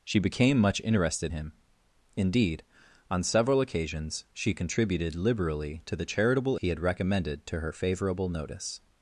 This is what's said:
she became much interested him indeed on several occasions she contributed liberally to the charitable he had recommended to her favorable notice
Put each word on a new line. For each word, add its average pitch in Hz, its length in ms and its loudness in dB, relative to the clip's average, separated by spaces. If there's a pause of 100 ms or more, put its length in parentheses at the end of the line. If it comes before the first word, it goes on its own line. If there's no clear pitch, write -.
she - 160 2
became 123 380 4
much 101 240 4
interested 85 520 0
him 78 240 -6 (640)
indeed 95 460 2 (480)
on 90 120 0
several 117 380 2
occasions 80 720 -4
she - 220 -2
contributed 85 600 0
liberally 80 720 -2
to - 100 -6
the 85 100 -4
charitable 127 520 0
he 92 140 -2
had 80 120 0
recommended 90 680 0
to 82 140 -4
her 80 120 -4
favorable 92 560 0
notice 76 520 -8 (200)